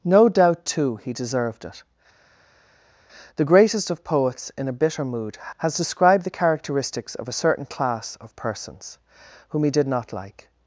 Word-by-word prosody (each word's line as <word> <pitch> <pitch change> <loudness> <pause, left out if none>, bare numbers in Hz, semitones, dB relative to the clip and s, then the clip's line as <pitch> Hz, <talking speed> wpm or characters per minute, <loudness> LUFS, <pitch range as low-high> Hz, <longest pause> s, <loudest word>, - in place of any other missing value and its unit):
No 200 +6 +7
doubt, 175 -4 +4
too, 140 -7 -1
he 125 - -7
deserved 120 -2 -4
it. - - -15 1.5
The 155 - +2
greatest 200 +3 +5
of 170 -1 -5
poets, 130 -5 -1
in 135 0 -5
a 130 - -4
bitter 155 +2 -1
mood, 115 -4 -7 0.2
has 160 +1 -1
described 180 +2 +4
the - - -3
characteristics 145 -8 -2
of - - -9
a - - -5
certain 160 -3 +1
class 125 -4 -5
of - - -21
persons, - - -9 0.5
whom 150 -1 -2
he 145 - +3
did 145 -1 +1
not 125 -4 -3
like. 95 +1 -13
145 Hz, 165 wpm, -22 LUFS, 125-170 Hz, 1.5 s, No